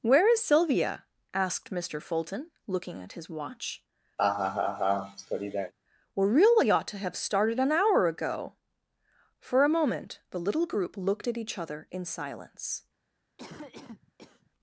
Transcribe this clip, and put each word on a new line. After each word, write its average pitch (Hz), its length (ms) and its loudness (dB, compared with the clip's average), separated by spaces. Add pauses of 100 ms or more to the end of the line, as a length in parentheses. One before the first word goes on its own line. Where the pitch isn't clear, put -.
"Where 285 260 6
is 466 140 6
Sylvia?" 262 640 2 (260)
asked 190 400 -2
Mister 175 300 -6
Fulton, 202 480 -4 (160)
looking 180 340 -4
at 185 120 -14
his - 180 -12
watch. - 560 -8 (2250)
"We 196 80 2
really 320 440 6
ought 180 200 2
to 208 80 -10
have 190 180 -4
started 220 460 0
an 269 100 2
hour 320 380 4
ago." 117 480 -6 (800)
For 262 240 2
a 302 120 4
moment 214 440 0 (120)
the 175 100 -6
little 302 260 0
group 202 320 -2
looked 196 320 -2
at 226 80 -4
each 226 220 -8
other 151 320 -8
in 185 160 -6
silence. - 760 -8 (1800)